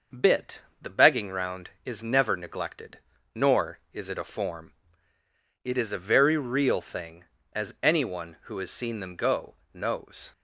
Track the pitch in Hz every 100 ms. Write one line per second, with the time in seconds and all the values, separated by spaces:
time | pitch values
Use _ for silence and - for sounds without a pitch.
0 | _ 123 196 147 - - _ _ - 95
1 | 143 131 101 95 92 92 90 _ - 110
2 | 113 131 113 92 87 92 85 - - -
3 | _ _ _ 113 139 117 82 85 _ 107
4 | 95 90 85 - 95 82 82 _ _ _
5 | _ _ _ _ _ _ 120 127 110 101
6 | 95 120 147 156 123 131 139 98 - 92
7 | 82 85 - _ _ 107 107 - 143 165
8 | 113 87 82 82 - 104 92 - 117 113
9 | 92 90 120 101 - _ _ 92 104 104
10 | - - - _